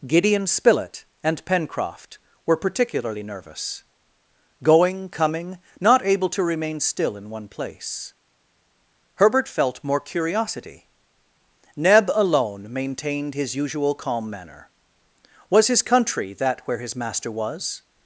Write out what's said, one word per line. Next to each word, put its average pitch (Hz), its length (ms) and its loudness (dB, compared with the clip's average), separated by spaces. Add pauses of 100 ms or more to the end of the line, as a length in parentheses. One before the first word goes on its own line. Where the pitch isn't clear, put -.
Gideon 190 420 2
Spilett 127 580 2 (180)
and 160 220 0
Pencroft 139 720 -4 (300)
were 165 100 4
particularly 147 640 -2
nervous, 98 640 -10 (800)
going, 180 460 4
coming, 165 500 -2 (200)
not 233 240 4
able 190 260 2
to 190 140 -2
remain 156 360 -2
still 143 360 -2
in 104 140 -12
one 110 180 -10
place. - 680 -10 (1000)
Herbert 220 320 4
felt 131 360 -2
more 139 160 0
curiosity. 165 880 -6 (880)
Neb 190 400 6
alone 120 580 0
maintained 139 600 -6
his 131 200 -4
usual 143 380 -2
calm 120 340 -4
manner. 87 440 -14 (800)
Was 214 160 6
his 254 160 2
country 226 500 2
that 127 320 -2
where 120 140 -2
his 120 160 -8
master 117 360 -6
was? 110 520 -6 (220)